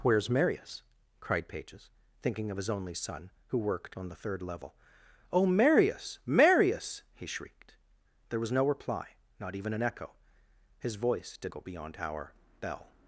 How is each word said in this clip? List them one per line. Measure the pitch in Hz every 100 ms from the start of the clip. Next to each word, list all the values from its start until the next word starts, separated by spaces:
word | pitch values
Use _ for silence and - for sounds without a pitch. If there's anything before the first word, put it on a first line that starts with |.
"Where's | 127 107 101
Marius?" | 127 170 90 - - _ _ _ _
cried | - 90 -
Pages, | 80 - - - _ _ _
thinking | 131 107 107
of | 98
his | 98
only | 101 92
son, | 85 - 78 90 _ _
who | 127
worked | 104 90 - -
on | 92
the |
third | 82 110 95
level. | 90 87 67 _ _ _ _ _ _
"Oh, | 185
Marius! | 190 185 269 302 135 - - -
Marius," | - 160 320 359 151 87 - - _
he | _ -
shrieked. | - - _ - _ _ _ _ _ _
There | 117
was | 113
no | 127
reply, | 139 139 - 101 - _ _ _
not | 95
even | 98 104
an | 110
echo. | 117 - - _ _ _ _ _ _ _
His | 123
voice | 104 120 107 - -
did | 92
go | 78
beyond | 90 87 78 80
our | 82 76 73 _ _ _
"bell." | 95 69 - _